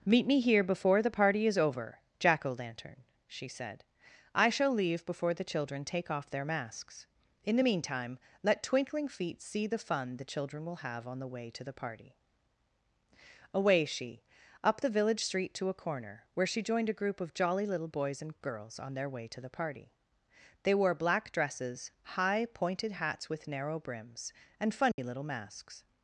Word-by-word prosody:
"Meet 230 Hz, +4 st, +7 dB
me 275 Hz, +3 st, +6 dB
here 230 Hz, -5 st, +7 dB
before 190 Hz, +2 st, +5 dB
the 240 Hz, -, +2 dB
party 205 Hz, +1 st, +5 dB
is 215 Hz, -4 st, +4 dB
over, 125 Hz, -7 st, +1 dB, 0.2 s
Jack 165 Hz, -4 st, +6 dB
o' 135 Hz, -2 st, -2 dB
Lantern," 120 Hz, +2 st, -11 dB, 0.2 s
she -, -, -9 dB
said. -, -, -9 dB, 0.5 s
"I 215 Hz, +3 st, +7 dB
shall 275 Hz, +4 st, +3 dB
leave 170 Hz, -7 st, +1 dB
before 175 Hz, -1 st, -1 dB
the 190 Hz, -, -4 dB
children 145 Hz, -6 st, -4 dB
take 175 Hz, +4 st, -3 dB
off 145 Hz, -2 st, -4 dB
their 140 Hz, 0 st, -3 dB
masks. 145 Hz, -8 st, -5 dB, 0.4 s
In 210 Hz, +3 st, +1 dB
the 260 Hz, -, +6 dB
meantime, 135 Hz, -, +1 dB, 0.2 s
let 210 Hz, +1 st, +3 dB
Twinkling 280 Hz, +2 st, +1 dB
Feet 180 Hz, -8 st, -6 dB
see 210 Hz, +1 st, -3 dB
the 230 Hz, +1 st, -1 dB
fun 135 Hz, -, -3 dB
the 135 Hz, -, -10 dB
children 150 Hz, +2 st, -6 dB
will 170 Hz, -2 st, -7 dB
have 120 Hz, 0 st, -6 dB
on 125 Hz, +1 st, -8 dB
the 135 Hz, -, -7 dB
way 120 Hz, -2 st, -10 dB
to 125 Hz, -, -11 dB
the 140 Hz, -, -9 dB
party." 115 Hz, -5 st, -10 dB, 1.4 s
Away 195 Hz, -4 st, +6 dB
she 120 Hz, -4 st, -6 dB, 0.4 s
up 215 Hz, +1 st, +4 dB
the 280 Hz, -, +2 dB
village 215 Hz, +1 st, +3 dB
street 190 Hz, -1 st, -1 dB
to 190 Hz, -, -2 dB
a 190 Hz, -, -2 dB
corner 120 Hz, -, -8 dB
where 185 Hz, +1 st, +3 dB
she 225 Hz, +5 st, -1 dB
joined 225 Hz, +1 st, +1 dB
a 205 Hz, -1 st, -7 dB
group 200 Hz, -1 st, -1 dB
of 175 Hz, -5 st, -6 dB
jolly 185 Hz, +2 st, +2 dB
little 175 Hz, -5 st, -2 dB
boys 140 Hz, -2 st, -3 dB
and 155 Hz, 0 st, -11 dB
girls 110 Hz, 0 st, -8 dB
on 135 Hz, -, -8 dB
their 135 Hz, +1 st, -3 dB
way 120 Hz, -4 st, -9 dB
to 125 Hz, -, -11 dB
the 130 Hz, -, -11 dB
party. 155 Hz, +2 st, -7 dB, 0.7 s
They 195 Hz, +1 st, +6 dB
wore 190 Hz, -3 st, +5 dB
black 175 Hz, +7 st, +2 dB
dresses, 125 Hz, -4 st, -3 dB
high, 200 Hz, +5 st, +1 dB
pointed 190 Hz, +4 st, -2 dB
hats 160 Hz, -5 st, -3 dB
with 155 Hz, -1 st, -6 dB
narrow 150 Hz, +2 st, -4 dB
brims, 120 Hz, -5 st, -9 dB, 0.3 s
and 215 Hz, 0 st, 0 dB
funny 240 Hz, -, +2 dB
little 130 Hz, +3 st, -6 dB
masks. 115 Hz, -8 st, -9 dB
165 Hz, 190 wpm, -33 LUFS, 135-205 Hz, 1.4 s, Meet